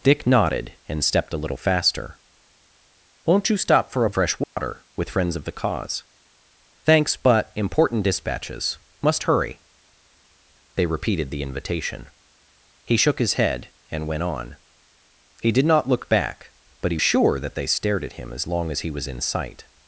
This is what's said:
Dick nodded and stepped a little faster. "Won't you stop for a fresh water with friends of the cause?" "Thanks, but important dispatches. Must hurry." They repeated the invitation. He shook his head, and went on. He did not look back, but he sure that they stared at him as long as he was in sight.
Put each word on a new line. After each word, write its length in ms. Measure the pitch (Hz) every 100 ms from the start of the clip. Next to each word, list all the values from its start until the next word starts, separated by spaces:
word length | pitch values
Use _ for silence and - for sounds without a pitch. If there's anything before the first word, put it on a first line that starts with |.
Dick 220 | 131 143
nodded 480 | - 117 85 62 58 - -
and 160 | 78
stepped 300 | - 87 -
a 40 | 78
little 200 | 76 69
faster. 600 | - 92 - - 53 - _ _ _ _ _ _ _ _ _ _
"Won't 240 | - 196 -
you 80 | 208
stop 340 | - 143 -
for 140 | 131
a 60 | 113
fresh 280 | 98 90 -
water 460 | - - 60 - _
with 140 | - 85
friends 260 | - 87
of 100 | 80
the 60 | -
cause?" 520 | - 107 78 - - _ _ _ _ _ _ _ _
"Thanks, 340 | - 156 151 -
but 340 | 127 110 -
important 480 | - 98 - 160 113
dispatches. 760 | 95 - - 65 - 58 - - _ _
Must 220 | 143 156
hurry." 380 | - 127 60 - _ _ _ _ _ _ _ _ _ _ _
They 100 | -
repeated 460 | 85 80 - 87 69
the 100 | 71
invitation. 680 | 69 67 - 85 - 50 - _ _ _ _ _ _ _
He 140 | - 117
shook 200 | - 139
his 160 | 113
head, 360 | - 101 65 - _ _
and 160 | 78 78
went 160 | 78
on. 340 | 87 69 58 - _ _ _ _ _ _ _ _
He 100 | 120
did 140 | 113
not 220 | 147 156 131
look 220 | 127 -
back, 420 | 107 60 - - _ _ _
but 100 | 90
he 60 | 82
sure 380 | - 254 170 69
that 160 | 71 -
they 100 | 69
stared 380 | - 104 101
at 100 | 69
him 180 | - 60
as 140 | 60 -
long 240 | 87 82
as 100 | 71
he 100 | 85
was 160 | 71 69
in 120 | 62
sight. 460 | - 87 65 - - _